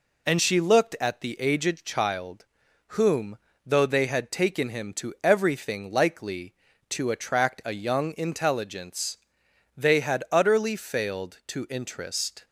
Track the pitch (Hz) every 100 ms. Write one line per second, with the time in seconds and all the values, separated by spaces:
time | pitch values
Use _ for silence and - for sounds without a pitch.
0 | _ _ - 170 - 180 170 226 226 -
1 | 123 - 123 - 131 147 160 170 - -
2 | 104 95 90 95 _ _ _ _ _ -
3 | 220 143 104 104 _ _ 131 143 139 139
4 | 131 131 120 - 185 180 123 117 104 -
5 | 117 - 160 202 190 139 - 104 98 110
6 | 135 - 104 92 90 _ _ _ _ -
7 | 127 113 - 127 131 - 117 107 107 131
8 | 156 156 165 160 160 127 101 98 90 -
9 | - - _ _ _ _ _ - 147 151
10 | 139 131 - 165 185 220 220 220 - 123
11 | 104 95 92 - - 139 120 127 120 -
12 | 87 - - - _